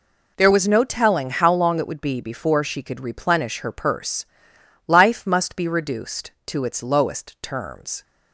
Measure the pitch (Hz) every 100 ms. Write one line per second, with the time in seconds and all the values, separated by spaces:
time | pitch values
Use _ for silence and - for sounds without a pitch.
0 | _ _ _ - 190 196 190 208 254 220
1 | 220 175 131 127 170 180 170 165 - 151
2 | 143 127 113 113 160 151 147 143 - 120
3 | 127 - - 170 120 - 120 - 151 -
4 | - - - _ _ _ _ _ - 170
5 | 208 233 196 180 - - 170 165 151 113
6 | 98 - - _ - 147 123 - 123 143
7 | 120 - - _ - 135 87 62 - -
8 | _ _ _